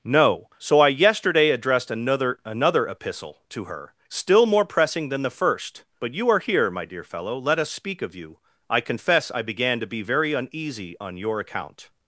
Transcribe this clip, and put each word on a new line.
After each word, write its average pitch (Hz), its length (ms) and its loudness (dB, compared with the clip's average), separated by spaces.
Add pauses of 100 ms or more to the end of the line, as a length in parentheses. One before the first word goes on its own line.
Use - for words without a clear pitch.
"No; 117 540 4
so - 220 4
I 147 80 8
yesterday 160 640 4
addressed 127 400 0
another 127 520 -2
another 127 440 0
epistle 90 640 -10
to 107 160 -10
her, 76 280 -12 (160)
still 220 380 4
more 208 180 4
pressing 156 440 0
than 139 120 -4
the 135 80 -2
first. - 540 -2 (160)
But 120 160 -6
you 220 120 0
are 214 120 4
here, 156 340 2
my 90 140 -6
dear 85 180 -12
fellow, 92 340 -8
let 143 220 0
us 156 100 -2
speak - 320 -10
of 90 140 -6
you. 82 240 -14 (300)
I 117 100 2
confess 143 500 0
I 120 140 -6
began 117 380 -2
to 110 60 -6
be 107 160 -8
very 147 320 -2
uneasy 127 680 -8
on 92 160 -10
your 107 240 -4
account." - 480 -10 (180)